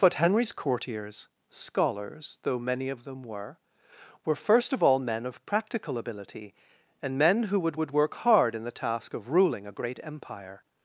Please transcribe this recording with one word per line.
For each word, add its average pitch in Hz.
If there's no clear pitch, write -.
But 180
Henry's 196
courtiers, 110
scholars 127
though 131
many 127
of 123
them 135
were, 113
were 151
first 233
of 208
all 135
men 120
of -
practical 202
ability, 107
and 135
men 190
who 196
would 160
would 151
work 147
hard 147
in 110
the 117
task 117
of 110
ruling 135
a 101
great 123
empire. 101